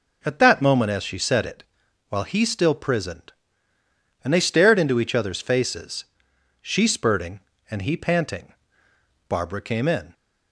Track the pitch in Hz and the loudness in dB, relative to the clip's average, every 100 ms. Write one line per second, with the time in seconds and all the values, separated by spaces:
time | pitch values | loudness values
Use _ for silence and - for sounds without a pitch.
0 | _ _ 156 143 254 - 139 131 107 101 | _ _ -8 4 4 6 4 4 2 -2
1 | - 95 - 123 82 - - _ _ _ | -6 -6 0 0 -2 -12 -20 _ _ _
2 | _ 101 95 202 220 - 170 143 - 117 | _ -6 -4 -2 -2 2 0 0 -2 -2
3 | 90 82 - _ _ _ _ _ _ _ | -4 -12 -18 _ _ _ _ _ _ _
4 | _ _ 123 175 - 156 196 208 151 120 | _ _ 0 0 2 4 4 4 2 0
5 | 113 123 98 87 - 127 123 82 - - | 0 -2 -2 -8 -2 -2 -2 -6 -10 -12
6 | - _ _ _ _ _ - - 220 - | -14 _ _ _ _ _ -6 0 0 2
7 | 117 98 87 101 _ _ _ 104 98 170 | 0 0 -4 -14 _ _ _ -8 -6 -4
8 | - 175 160 92 - _ _ _ _ _ | -2 -2 -2 -10 -14 _ _ _ _ _
9 | _ _ _ 90 87 101 - 113 143 147 | _ _ _ -4 -4 -8 -4 -2 -2 -4
10 | 80 _ _ _ _ | -6 _ _ _ _